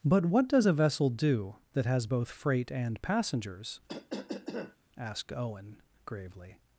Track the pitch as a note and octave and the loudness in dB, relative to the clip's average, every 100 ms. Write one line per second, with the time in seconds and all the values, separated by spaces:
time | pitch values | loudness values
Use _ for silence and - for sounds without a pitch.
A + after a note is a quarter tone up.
0 | D3 F#3+ E3+ G#3+ C4 C4+ G#3 D3 D#3 - | 4 4 6 4 6 6 6 6 4 4
1 | C#3 A#2 D3+ A#2+ G2 G2 _ C#3+ A#2+ C3 | 2 4 2 2 0 -12 _ -2 2 0
2 | A2 B2+ A#2+ - D3 B2+ B2 C3+ A#2+ A2 | 0 -2 -2 -4 0 0 0 -4 -4 -4
3 | - G#3+ G#3+ B2+ G#2 F#2 A2 - _ - | -2 -2 0 -2 -4 -12 -14 -14 _ -12
4 | - - - - - A3+ - _ _ - | -8 -10 -8 -10 -8 -10 -10 _ _ -12
5 | A2+ G#2 - - A#2+ G#2 G2+ G#2 _ _ | -10 -8 -8 -6 -6 -8 -14 -20 _ _
6 | - G#2+ F#2 F#2 F2+ F#2+ _ | -12 -10 -12 -16 -20 -20 _